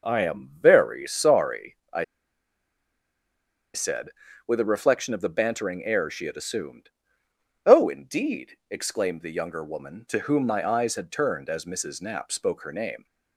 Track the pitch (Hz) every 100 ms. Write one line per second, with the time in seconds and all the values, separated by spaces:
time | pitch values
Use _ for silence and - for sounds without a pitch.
0 | - 117 87 69 65 73 156 165 62 60
1 | 73 - 156 120 69 58 50 _ _ -
2 | 82 _ _ _ _ _ _ _ _ _
3 | _ _ _ _ _ _ _ - - 62
4 | - _ - - - 117 107 104 143 127
5 | - 107 98 82 113 113 101 90 - 107
6 | 76 - 78 76 - 113 73 62 _ _
7 | _ _ _ _ _ _ - 302 87 71
8 | 139 160 294 196 - - _ 101 - -
9 | 92 85 82 82 85 82 78 131 71 92
10 | - 113 117 147 123 104 87 117 117 107
11 | 87 - 90 80 69 82 82 90 78 67
12 | 98 95 - - 95 85 78 80 110 57
13 | _ _ _